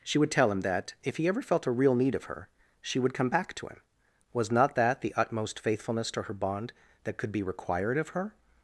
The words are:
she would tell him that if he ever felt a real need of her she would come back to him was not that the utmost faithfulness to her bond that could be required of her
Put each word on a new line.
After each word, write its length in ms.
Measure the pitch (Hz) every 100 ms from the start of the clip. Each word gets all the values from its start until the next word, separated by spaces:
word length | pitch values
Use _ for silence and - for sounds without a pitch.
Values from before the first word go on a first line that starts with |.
she 140 | - 147
would 140 | 147
tell 200 | 147 120
him 100 | 98
that 320 | 95 92 - -
if 140 | 139 117
he 100 | 165
ever 140 | 214
felt 260 | - 170 -
a 40 |
real 240 | 120 135
need 200 | 123 135
of 100 | 95
her 240 | - 69 - _ _ _
she 180 | - 131
would 160 | 123
come 140 | 127 127
back 260 | 165 - -
to 100 | -
him 140 | - _ _ _ _ _
was 180 | 123 107
not 240 | 117 139
that 260 | - 117 135
the 140 | 113 -
utmost 440 | 113 113 107 -
faithfulness 500 | 113 107 - 113 113
to 100 | -
her 120 | 104
bond 380 | 101 98 101 120 - _ _
that 140 | - -
could 140 | 113
be 100 | 104
required 560 | 95 - - 87 104 135
of 120 | 160
her 240 | 180 208 _ _ _